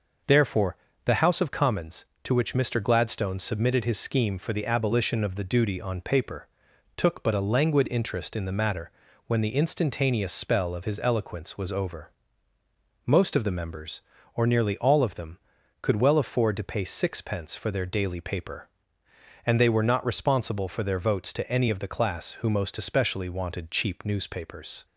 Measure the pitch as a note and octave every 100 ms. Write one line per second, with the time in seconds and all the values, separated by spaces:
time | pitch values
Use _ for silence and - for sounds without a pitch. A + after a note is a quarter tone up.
0 | _ _ - C#3+ C#3 A2 F#2+ - _ _
1 | - A2 E3 E3+ E3 - C#3 G2+ D#2+ -
2 | - _ - B2 A#2 B2+ B2+ A#2+ G#2 A#2
3 | A#2 - G2+ F#2+ - G#2+ A#2+ B2+ A#2+ G#2+
4 | - C#3 A2 F#2+ - G#2 A2+ A#2 G#2+ A#2+
5 | - A#2 G#2 F#2+ F#2 A#2+ A2 F2+ G2 F#2
6 | - C#3 - D2+ - _ _ _ _ -
7 | F3+ - A#2+ G2+ G2 B2 D#3+ D3 C3 A#2+
8 | A2+ - - A2 F#2+ G2 A2 F2+ E2 _
9 | _ _ _ A2+ A2 A#2 E3 - D#3 -
10 | C3+ A#2+ F#2+ - - A2+ F2+ F2 G#2+ G2+
11 | B2 A#2 - F2 E2 - F#2+ G2 F#2+ E2
12 | - _ _ _ _ _ _ _ _ _
13 | - D3+ F#3+ - G#2 F2+ E2+ D#2+ D#2 -
14 | _ _ - - A#2 A#2+ G#2+ G2 B2+ D3
15 | A#2 - D#2+ E2 _ _ _ _ - G#2+
16 | C3 D#3 B2+ - A2+ G2+ G2+ G#2+ F#2+ -
17 | E3+ - - F#2+ E2 - A2 F#2+ F2+ G#2
18 | G2 F2 - F#2+ - C#2+ - _ _ _
19 | _ _ - - - A#2 A#2+ A2 A2 B2+
20 | A#2+ - - C3 - G2+ F#2+ - G2+ F#2
21 | A2 G2 - - F#2+ B2+ B2 G2+ G2 -
22 | A2 E2+ - - A2+ G#2 G2 - - C3+
23 | A#2+ G2 F2+ F2+ F2+ F2 D#2+ - G2+ -
24 | G#2+ G2+ - F2+ E2 E2 - - -